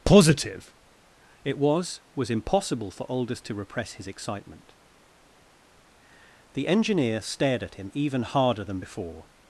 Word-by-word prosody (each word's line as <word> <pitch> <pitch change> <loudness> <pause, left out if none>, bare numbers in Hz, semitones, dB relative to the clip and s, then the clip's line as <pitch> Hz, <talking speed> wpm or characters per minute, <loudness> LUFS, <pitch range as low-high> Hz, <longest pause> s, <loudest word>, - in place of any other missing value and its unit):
"Positive!" 165 -4 +7 0.7
It 140 0 -3
was 150 +5 +2
was 130 -4 -2
impossible 120 - 0
for - - -10
Aldous 125 -1 -3
to 115 - -7
repress 100 -1 -7
his - - -14
excitement. - - -10 1.8
The 135 +1 -3
engineer 165 - +3
stared 130 -7 0
at 95 - -9
him 95 0 -12
even 145 -4 -1
harder 125 -3 +2
than 95 -2 -7
before. 85 -4 -11
125 Hz, 125 wpm, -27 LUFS, 105-150 Hz, 1.8 s, Positive